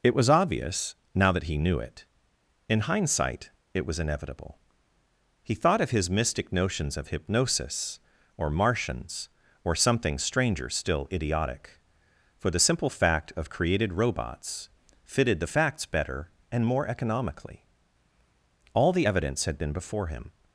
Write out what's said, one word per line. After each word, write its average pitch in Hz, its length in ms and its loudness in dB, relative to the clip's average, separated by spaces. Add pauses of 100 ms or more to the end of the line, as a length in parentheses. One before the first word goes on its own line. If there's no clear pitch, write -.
It 123 120 6
was 123 160 6
obvious, 92 640 2 (180)
now 95 180 6
that 87 120 0
he 78 160 -2
knew 82 180 2
it. - 280 -10 (640)
In 110 140 2
hindsight, 123 680 -2 (240)
it 82 100 -2
was 80 140 -4
inevitable. 73 580 -6 (840)
He 117 100 -4
thought 175 280 4
of 147 100 0
his 95 180 2
mystic 98 420 0
notions 90 460 -2
of 71 120 -8
hypnosis - 920 -4 (360)
or 78 140 -2
Martians 80 800 -2 (340)
or 85 120 0
something 90 420 2
stranger 87 540 -2
still 73 420 -2
idiotic, 78 680 -4 (580)
for 101 100 0
the 85 100 -2
simple 165 300 2
fact 82 480 2
of 80 140 -6
created 92 420 0
robots 82 800 -4 (340)
fitted 120 360 2
the 85 60 0
facts - 400 0
better 69 460 -4 (220)
and 120 120 0
more 127 220 0
economically. 113 800 -6 (1120)
All 156 180 6
the 165 160 4
evidence 76 400 2
had 76 120 -2
been 73 140 -2
before 90 360 -4
him 65 240 -8 (220)